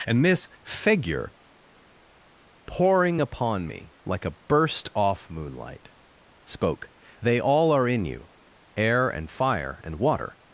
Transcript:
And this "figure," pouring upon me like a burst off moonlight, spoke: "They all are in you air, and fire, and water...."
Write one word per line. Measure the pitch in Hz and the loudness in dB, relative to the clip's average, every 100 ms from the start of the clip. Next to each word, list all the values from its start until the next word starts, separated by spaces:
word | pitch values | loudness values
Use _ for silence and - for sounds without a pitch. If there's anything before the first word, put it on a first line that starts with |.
And | - 117 | 2 2
this | 170 175 - - | 4 2 0 -8
"figure," | - - 208 214 87 69 53 - - - - - - - - - - _ - - | -14 -2 2 2 0 -4 -6 -12 -20 -20 -20 -20 -20 -20 -20 -20 -20 _ -20 -20
pouring | - - 185 190 180 170 | -12 0 2 4 2 2
upon | 139 - 120 101 | -2 -2 -2 -2
me | 82 95 - - | -4 -10 -16 -12
like | - 92 | -6 -4
a | 92 | -4
burst | - - 147 160 - - | -8 0 2 2 -2 -4
off | 104 101 95 - | 0 0 -2 -8
moonlight, | 80 73 64 58 - - - - _ _ _ | -12 -10 -12 -14 -16 -20 -20 -20 _ _ _
spoke: | - - 87 71 - - - - | -12 -2 -2 -2 -10 -20 -20 -4
"They | 117 120 | 0 2
all | 131 147 165 | 2 4 4
are | 143 123 | 4 2
in | 123 | 0
you | 82 58 - _ _ _ _ - | -2 -6 -14 _ _ _ _ -2
air, | 110 123 127 | 2 2 0
and | - 87 | -2 -8
fire, | - 131 101 67 - | -2 0 0 -4 -10
and | 82 78 | -10 -2
water...." | 131 120 - - _ | 0 0 -6 -14 _